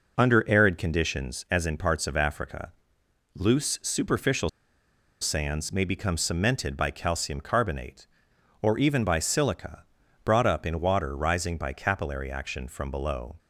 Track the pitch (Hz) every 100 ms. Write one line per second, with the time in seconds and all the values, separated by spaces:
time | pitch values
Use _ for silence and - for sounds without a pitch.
0 | _ - 123 117 - 107 107 87 87 80
1 | 80 - 65 - - 90 82 73 80 80
2 | - 71 73 - - - - _ _ _
3 | _ _ _ - 101 135 - - - -
4 | 127 123 - 131 - _ _ _ _ _
5 | _ _ - 78 73 76 - 85 92 95
6 | 98 82 - 85 107 131 73 67 73 -
7 | 87 82 - 73 - 113 107 69 62 -
8 | - _ _ _ _ _ 107 110 143 139
9 | 98 82 - - 139 85 - - _ _
10 | _ _ - 110 120 80 82 82 87 95
11 | 71 69 76 87 85 82 67 69 - 95
12 | 78 69 67 67 65 67 64 - 69 67
13 | 71 65 60 -